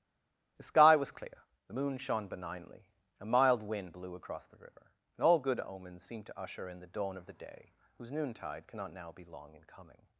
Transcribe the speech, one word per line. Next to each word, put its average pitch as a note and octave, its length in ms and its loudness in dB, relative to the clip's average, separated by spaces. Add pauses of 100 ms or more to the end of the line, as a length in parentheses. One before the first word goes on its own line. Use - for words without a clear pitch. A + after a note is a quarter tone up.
(560)
The - 160 -12
sky D#3 240 12
was C#3 140 0
clear, - 340 -12 (220)
the A#2 100 -8
moon C3+ 240 0
shone A2 300 -2
benignly, F2+ 640 -8 (300)
a G2+ 40 -10
mild B2 380 4
wind G2+ 300 -4
blew F#2 240 -8
across E2+ 300 -8
the - 120 -20
river, - 320 -20 (260)
and B2+ 80 0
all E3 140 6
good B2+ 220 0
omens F#2 420 -10
seemed A2 240 -10
to - 100 -12
usher F#2+ 320 -8
in F2+ 120 -10
the F2+ 100 -14
dawn G2 260 -4
of F2 100 -12
the F#2 120 -16
day - 320 -14 (280)
whose A#2+ 120 -12
noontide G#2+ 560 -6
cannot G2+ 240 -8
now E2+ 220 -12
be F2+ 100 -18
long D#2 320 -14
in D#2 80 -20
coming. - 440 -20 (140)